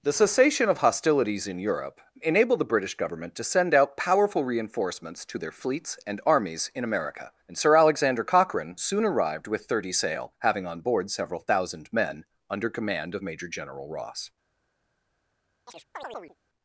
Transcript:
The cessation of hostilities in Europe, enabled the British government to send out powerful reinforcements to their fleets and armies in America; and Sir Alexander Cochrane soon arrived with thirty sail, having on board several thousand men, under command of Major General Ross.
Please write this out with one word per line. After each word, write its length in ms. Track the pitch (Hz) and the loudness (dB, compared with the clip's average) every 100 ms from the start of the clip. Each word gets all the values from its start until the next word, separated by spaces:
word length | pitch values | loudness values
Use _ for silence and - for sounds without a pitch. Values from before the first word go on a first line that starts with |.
The 100 | 143 | 0
cessation 540 | 143 202 - 285 - 220 | 4 4 6 4 4 2
of 120 | 170 | 4
hostilities 640 | 123 - 160 147 107 104 | 4 4 2 4 2 -2
in 140 | 101 90 | -4 -4
Europe, 420 | 101 78 69 - _ - | -2 -2 -4 -12 _ -6
enabled 340 | 160 180 240 214 | 0 2 4 2
the 140 | 123 | 2
British 240 | 113 95 | 2 0
government 400 | - 85 82 85 | -4 -4 -4 -10
to 80 | - | -8
send 280 | 117 185 180 | 0 2 4
out 220 | 143 139 - | 6 4 0
powerful 460 | 180 190 208 190 | 0 2 4 2
reinforcements 840 | 131 117 110 - 92 - 82 87 | 0 -2 -2 -2 -2 -4 -12 -14
to 120 | - - | -10 -8
their 140 | 82 | -8
fleets 480 | - 127 143 - - - | -6 -6 -4 -6 -12 -8
and 120 | 101 | -2
armies 460 | - 147 92 82 - | 2 2 2 -6 -8
in 100 | 127 | -6
America; 480 | 120 101 73 - 64 _ - | -4 -2 -4 -10 -18 _ -16
and 80 | |
Sir 220 | 87 151 156 | -2 4 6
Alexander 460 | 160 143 139 120 | 6 4 0 0
Cochrane 540 | 107 180 185 90 80 - | 2 4 4 -2 -6 -8
soon 280 | - 202 | -4 0
arrived 420 | 220 127 80 78 104 | 0 2 0 -2 -4
with 200 | 107 - | -6 -2
thirty 260 | 113 92 | -4 -2
sail, 400 | 90 92 71 62 _ | -2 -2 -4 -8 _
having 260 | 117 101 | -2 0
on 160 | 90 85 | -6 -6
board 300 | 98 113 98 | -2 -2 -2
several 280 | - 87 85 | -6 -6 -6
thousand 540 | - 98 90 82 76 | -2 -2 -2 -10 -4
men, 320 | 113 82 73 - _ _ | -2 -2 -6 -16 _ _
under 180 | 101 113 | -6 -4
command 460 | - 107 85 80 | -4 -4 -4 -6
of 100 | 98 | -8
Major 280 | 95 80 87 | -8 -10 -10
General 400 | - 71 69 71 | -10 -10 -12 -10
Ross. 420 | 76 57 - - _ _ _ _ _ _ _ _ _ _ _ _ _ - 320 _ - 269 180 175 - _ _ | -10 -10 -12 -16 _ _ _ _ _ _ _ _ _ _ _ _ _ -20 -20 _ -16 -14 -14 -16 -20 _ _